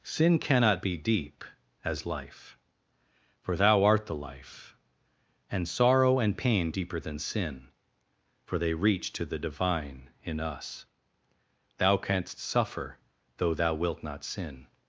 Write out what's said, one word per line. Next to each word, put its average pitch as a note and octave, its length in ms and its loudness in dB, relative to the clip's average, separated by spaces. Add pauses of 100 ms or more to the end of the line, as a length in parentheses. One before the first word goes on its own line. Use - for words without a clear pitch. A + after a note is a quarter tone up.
Sin E3 360 4
cannot A#2 420 4
be F2+ 160 0
deep D#2 460 -2 (400)
as D#2+ 240 -4
life, D2 500 -8 (840)
for F2+ 140 -2
thou G2+ 260 6
art G#2+ 240 4
the E2+ 80 -6
life; C2 640 -14 (760)
and F2+ 160 -2
sorrow C3 540 4
and G2+ 160 2
pain F#2 340 0
deeper E2+ 320 -4
than D2+ 180 -8
sin, D2 500 -6 (760)
for - 140 -4
they E2 160 0
reach F#2 400 0
to - 100 -4
the D#2 140 -6
divine D2+ 720 -4 (120)
in D#2+ 160 -6
us: D#2 460 -8 (920)
thou G2 180 4
canst F#2+ 420 -4
suffer, - 600 -4 (400)
though E2+ 160 0
thou E2 180 0
wilt D#2+ 300 -2
not D2 200 -8
sin. C#2 440 -10 (220)